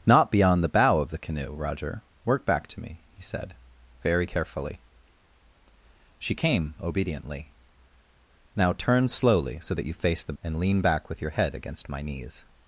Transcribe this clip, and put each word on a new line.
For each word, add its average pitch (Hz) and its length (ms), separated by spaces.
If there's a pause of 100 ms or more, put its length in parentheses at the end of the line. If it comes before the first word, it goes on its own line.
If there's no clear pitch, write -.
"Not 131 260
beyond 92 320
the 80 60
bow 110 300
of 73 100
the 80 80
canoe, 73 360
Roger." 76 500 (220)
"Work 120 200
back 78 220
to - 120
me," - 240 (120)
he 95 60
said, - 340 (460)
"very 87 240
carefully." - 580 (1400)
She - 180
came, 90 460
obediently. 76 720 (1000)
"Now 90 180
turn 127 340
slowly, 82 540
so - 140
that - 100
you 80 80
face 85 300
the 78 200
and 80 160
lean 95 220
back 82 280
with - 120
your 78 100
head 80 240
against - 340
my 71 120
knees." 69 440 (220)